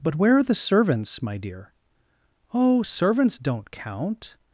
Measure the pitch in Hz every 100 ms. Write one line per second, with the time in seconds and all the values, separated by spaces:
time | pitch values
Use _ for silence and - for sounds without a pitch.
0 | 151 151 208 269 269 220 - 196 214 117
1 | 107 - 113 104 98 90 98 _ _ _
2 | _ _ _ _ _ 240 254 254 214 -
3 | 214 233 254 - 143 117 104 - 113 98
4 | 175 220 - - _